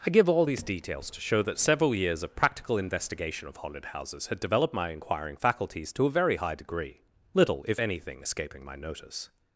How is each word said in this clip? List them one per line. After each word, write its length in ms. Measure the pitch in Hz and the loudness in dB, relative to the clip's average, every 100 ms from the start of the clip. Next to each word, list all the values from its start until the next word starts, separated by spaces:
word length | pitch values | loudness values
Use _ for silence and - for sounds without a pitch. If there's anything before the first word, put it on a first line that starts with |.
I 60 | - | 6
give 180 | 196 175 | 6 8
all 200 | 165 | 6
these 180 | 156 120 | 4 2
details 480 | - 92 - 73 78 | -2 -4 -4 -6 -6
to 100 | - | -8
show 220 | - 107 | 2 2
that 160 | 98 - | 2 2
several 340 | - 147 151 | 2 4 4
years 300 | 104 90 82 | 4 2 0
of 140 | 82 - | -4 2
practical 400 | 143 - - 110 | 2 2 0 0
investigation 720 | 95 90 - 87 80 - 73 | 0 -2 -4 -4 -6 -6 -12
of 80 | - | -10
haunted 300 | 76 73 - | -10 -10 -10
houses 400 | 73 67 73 - | -10 -10 -10 -6
had 120 | 92 | -4
developed 340 | 95 110 160 | 2 2 2
my 180 | 107 85 | 0 -4
inquiring 440 | 78 - 76 78 | -6 -4 -4 -4
faculties 560 | 73 123 - 92 85 78 | 2 2 2 -4 -6 -8
to 140 | - 139 | 0 2
a 40 | |
very 260 | 147 175 85 | 2 2 0
high 180 | 85 | -2
degree, 460 | 78 78 85 71 - _ _ _ | -4 -6 -6 -6 -12 _ _ _
little, 300 | 190 170 71 - | 4 4 4 0
if 140 | 107 | 0
anything, 420 | 113 87 - 65 | 0 -2 -6 -8
escaping 420 | 69 - 76 67 | -6 -6 -6 -10
my 120 | 69 | -14
notice. 560 | 71 78 76 - - - _ _ | -10 -8 -10 -10 -12 -12 _ _